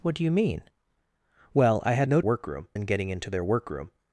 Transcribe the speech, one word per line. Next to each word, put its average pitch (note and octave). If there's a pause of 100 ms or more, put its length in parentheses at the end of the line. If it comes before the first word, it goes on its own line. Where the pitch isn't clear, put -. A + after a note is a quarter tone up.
"What E3+
do E3
you D#3+
mean?" F3+ (880)
"Well, A#2
I B2
had C3+
no C#3+
workroom D#2+
in G#2
getting G2
into F#2
their F#2
workroom. E2+ (200)